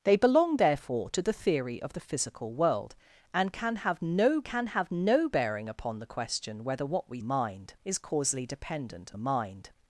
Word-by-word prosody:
They 200 0 +8
belong 295 - +6
therefore 140 - +2
to 185 - +1
the 220 +3 +1
theory 125 - -1
of - - -8
the - - -7
physical 115 -1 -4
world, 125 -7 +1 0.4
and 190 +2 +2
can 230 -1 -2
have 180 -3 -1
no 210 - +4
can 240 -1 -2
have 190 -3 -1
no 225 - +4
bearing 105 - 0
upon 110 0 -7
the 115 - -11
question 115 -2 -5
whether 135 +2 -2
what 185 +5 -3
we 125 0 -9
mind 110 -6 -3
is 190 -1 -1
causally 135 -4 0
dependent 130 - -9
the 100 - -14
mind. 110 -6 -3
145 Hz, 180 wpm, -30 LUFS, 115-195 Hz, 0.4 s, They